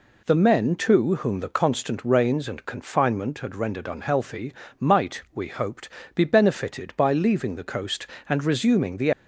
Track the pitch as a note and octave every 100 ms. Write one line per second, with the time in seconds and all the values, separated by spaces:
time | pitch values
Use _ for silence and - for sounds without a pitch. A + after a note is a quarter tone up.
0 | _ _ - D#3 G#3+ E3+ A2+ E3+ - G3
1 | A#2+ D#3 B2+ F#2+ F#2+ - D#3+ B2 - A#2
2 | A#2+ B2+ A#2+ D3 B2 F2+ - - - -
3 | C3 G#2 G#2 D3+ G#2 F#2+ A2 F#2 E2 E2
4 | - C#3+ - F#2 B2+ - - _ C#3 F#3+
5 | F#2 - - - F2+ - G#2 - - -
6 | - - E3 A3 G3+ - - - F#2 -
7 | C3+ C#3+ G#3 G3+ A#2 E2+ F2+ - G2 -
8 | - - - C#3+ D3 C3+ A#3 A3+ G2+ F#2+
9 | C#3 D3+